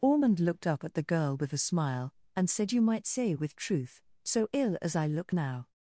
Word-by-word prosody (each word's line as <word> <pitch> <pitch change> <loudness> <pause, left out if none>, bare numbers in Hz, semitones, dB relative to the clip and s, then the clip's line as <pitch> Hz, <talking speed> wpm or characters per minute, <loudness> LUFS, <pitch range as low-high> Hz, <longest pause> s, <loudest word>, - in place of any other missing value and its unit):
Ormond 265 -7 +5
looked 170 +1 0
up 160 -4 0
at 160 +3 -9
the 160 - 0
girl 150 -4 0
with 145 0 -4
a 145 - -1
smile, 135 -6 0 0.2
and 185 -1 +2
said 210 +4 +1
"You 245 - +4
might 225 -2 +3
say 230 -10 +1
with 150 +1 -5
truth, 140 - -3 0.2
so 225 -3 +2
ill 255 -10 +1
as 170 0 -2
I 160 -2 +2
look 165 +5 -2
now." 130 -8 -2
170 Hz, 225 wpm, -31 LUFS, 150-215 Hz, 0.2 s, Ormond